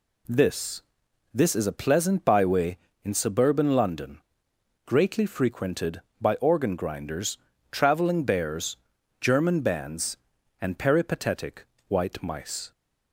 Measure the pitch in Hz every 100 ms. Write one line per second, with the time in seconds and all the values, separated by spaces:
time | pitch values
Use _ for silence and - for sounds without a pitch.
0 | _ _ - 120 120 - - - _ _
1 | _ _ _ 110 165 - 101 - - 151
2 | 170 196 - 104 95 92 85 90 _ _
3 | 101 101 110 101 131 147 147 131 101 78
4 | 69 71 _ _ _ _ _ _ - 123
5 | 196 - 208 - 123 - 95 90 85 85
6 | _ _ 107 107 139 165 123 87 85 73
7 | 73 80 107 - _ _ _ - 143 156
8 | 175 175 123 92 78 80 - - _ _
9 | _ _ - 131 170 175 117 82 69 82
10 | - - _ _ _ _ 92 90 139 156
11 | 170 165 - 90 73 - - _ _ 95
12 | 92 - 87 76 - - - _ _ _
13 | _